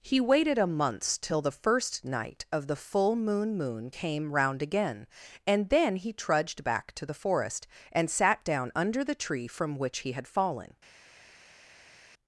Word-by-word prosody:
He 265 - +3
waited 275 +3 +5
a 205 - +5
month 145 - 0
till 155 -3 -1
the 145 -1 -1
first 245 - +1
night 130 -4 -5
of 155 -2 -1
the 150 - -2
full 200 +8 +1
moon 215 -1 0
moon 125 - -5
came 150 +1 -4
round 135 0 +2
again, 150 - -2 0.4
and 200 0 +2
then 300 - +5
he 225 +4 -6
trudged 155 -6 0
back - - -2
to - - -9
the - - -8
forest, - - -1 0.2
and 165 -1 +2
sat 165 - +4
down 135 -7 -1
under 215 - +1
the 295 +1 -2
tree 135 - -4
from 150 +3 -4
which 130 -2 -3
he 130 - -5
had 130 0 -8
fallen. 190 -4 -2
160 Hz, 170 wpm, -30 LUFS, 140-210 Hz, 0.4 s, waited